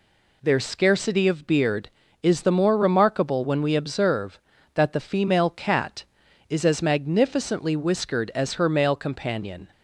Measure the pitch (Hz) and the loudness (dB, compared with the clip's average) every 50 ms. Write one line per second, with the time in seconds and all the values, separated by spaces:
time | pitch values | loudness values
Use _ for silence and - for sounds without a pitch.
0 | _ _ _ _ _ _ _ _ - 151 139 131 - - - - 185 190 196 190 | _ _ _ _ _ _ _ _ 0 0 2 2 0 -6 -4 0 2 2 2 2
1 | - 226 190 196 190 185 180 151 147 - 160 147 131 113 104 104 104 - _ _ | 0 -2 0 2 2 2 0 -2 -2 0 2 2 2 0 -2 -4 -6 -12 _ _
2 | _ _ _ _ - 170 175 - - 190 180 185 190 208 220 214 202 185 185 185 | _ _ _ _ 0 2 2 2 2 2 2 4 2 2 2 2 2 2 4 4
3 | 202 220 214 - 175 143 139 131 127 139 139 143 147 151 156 151 147 151 - - | 4 2 2 -2 -2 -2 -2 -4 -2 -2 -2 0 0 0 0 -2 -2 -4 -2 0
4 | 202 190 147 107 101 95 - _ _ _ _ _ _ _ _ - 151 151 - 147 | 0 0 0 -2 -4 -8 -14 _ _ _ _ _ _ _ _ 0 0 0 0 -8
5 | - - - 196 196 190 190 175 170 170 _ - - 214 185 135 - - _ - | -6 -4 -2 -2 0 2 2 2 2 0 _ -6 -4 -2 0 0 -2 -4 _ -18
6 | - _ _ _ _ _ _ _ _ _ 156 156 156 165 151 - 165 156 147 147 | -20 _ _ _ _ _ _ _ _ _ -6 0 2 2 2 2 0 0 0 0
7 | 139 147 165 208 262 269 - 277 - - 220 - 151 160 156 151 147 170 180 - | -2 -2 2 2 0 2 0 -6 -4 -4 -6 -4 -4 -4 -4 -2 -2 -2 -2 -4
8 | - - 143 120 113 107 - 131 135 135 - - 175 160 156 151 143 143 143 - | -4 -4 -4 -4 -4 -4 -4 -4 -4 -4 -2 -2 0 0 2 2 2 2 0 -2
9 | - 147 135 - - 127 113 110 101 98 90 87 - - _ _ | -4 -8 -8 -6 -8 -6 -6 -6 -8 -10 -12 -14 -16 -20 _ _